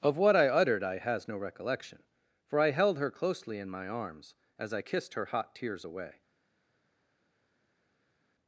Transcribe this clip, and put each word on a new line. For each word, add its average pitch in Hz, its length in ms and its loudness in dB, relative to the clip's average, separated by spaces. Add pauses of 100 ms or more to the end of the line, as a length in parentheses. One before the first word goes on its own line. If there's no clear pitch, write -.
Of 143 140 4
what 196 180 6
I 156 120 8
uttered 127 360 4
I 92 140 -2
has 113 300 -2
no 107 100 -6
recollection, 101 640 -6 (460)
for 147 120 0
I 151 120 4
held 180 260 2
her 139 140 -2
closely 160 480 -4
in 98 100 -8
my 92 180 -8
arms 95 460 -8 (240)
as 107 140 -6
I 107 80 -2
kissed - 380 -6
her 107 100 -4
hot - 300 -6
tears 101 300 -8
away. 85 320 -10 (2250)